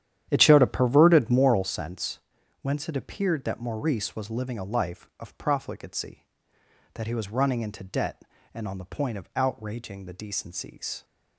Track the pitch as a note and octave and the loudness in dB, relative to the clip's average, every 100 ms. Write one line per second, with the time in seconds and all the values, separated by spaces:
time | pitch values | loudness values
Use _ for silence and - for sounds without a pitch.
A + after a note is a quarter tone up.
0 | _ _ _ C#3 - D3 B2+ - B2+ C#3 | _ _ _ 4 8 8 8 2 4 8
1 | E3+ E3 A2 B2 C3+ G#2 F#2 - D#2+ F2+ | 8 8 4 4 4 4 0 -6 -8 -8
2 | - - _ _ _ _ C#3 C#3+ - C3+ | -10 -10 _ _ _ _ -6 -4 -4 -6
3 | - - G3 D#3 A2+ - A#2+ A2 D3+ A2+ | -8 -4 -2 -2 -4 -6 -6 -2 -2 -2
4 | - - G2+ A2+ B2+ A#2 G2 A#2 F2 F2 | -4 -8 -6 -6 -4 -6 -4 -2 -2 -6
5 | - _ A#2 _ - C#3 - G2 F2+ - | -16 _ -18 _ -2 -2 -2 -10 -8 -10
6 | - - _ _ _ _ _ _ _ - | -10 -14 _ _ _ _ _ _ _ -8
7 | A2 A#2+ G2 A2+ C#3 B2 A2 - F#2+ C3+ | -4 -4 -4 0 0 0 -6 -8 -6 -4
8 | F2+ - - _ _ A2+ G#2 F#2+ F#2 - | -4 -6 -20 _ _ -10 -8 -8 -10 -6
9 | C3+ G#2+ F2 C3+ C3 - A2 A2+ - G2 | -4 -4 -6 -2 -2 -2 -8 -8 -10 -12
10 | F#2 F#2 G#2 - - F2 - - - - | -10 -10 -8 -8 -8 -12 -12 -12 -10 -10
11 | _ _ _ | _ _ _